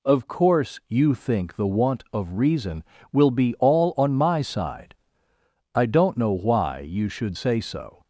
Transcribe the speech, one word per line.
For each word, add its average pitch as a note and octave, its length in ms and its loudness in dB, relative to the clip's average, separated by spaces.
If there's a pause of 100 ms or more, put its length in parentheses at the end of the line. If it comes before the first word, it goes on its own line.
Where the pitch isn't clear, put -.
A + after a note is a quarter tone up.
"Of C#3 240 2
course F3 600 0
you C#3 260 2
think G#2 420 -4
the G#2 120 -2
want A#2 440 0
of F#2 220 -4
reason G#2 500 -2 (300)
will C#3+ 180 6
be B2 280 0
all E3 380 4
on C#3 160 2
my D#3 280 0
side." - 540 -8 (800)
"I B2 100 2
don't D#3+ 320 2
know A2+ 140 0
why F2+ 480 0
you F#2 300 -4
should G2 280 -6
say A#2 260 -2
so." - 500 -14